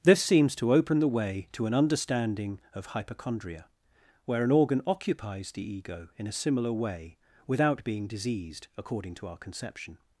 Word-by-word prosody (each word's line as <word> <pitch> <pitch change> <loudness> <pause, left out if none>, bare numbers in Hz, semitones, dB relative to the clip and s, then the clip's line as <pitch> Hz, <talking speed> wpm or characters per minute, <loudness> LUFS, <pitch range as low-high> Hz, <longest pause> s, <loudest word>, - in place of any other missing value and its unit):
This 185 +3 +9
seems 150 -8 +6
to 120 +1 +2
open 155 +1 +5
the 155 0 +5
way 100 -7 -2
to 115 - -3
an 115 - 0
understanding 115 -9 +1
of - - -10
hypochondria, 95 -10 -7 0.6
where 120 -1 0
an 120 - +2
organ 140 -2 +5
occupies 115 - -3
the 95 - -9
ego 95 -5 -10
in 105 - -8
a 105 - -6
similar 120 -1 0
way 90 -8 -5 0.3
without 140 0 +2
being 105 -3 -4
diseased, 100 -7 -6
according 100 -6 -7
to - - -11
our 85 - -12
conception. - - -11
115 Hz, 165 wpm, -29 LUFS, 100-140 Hz, 0.6 s, This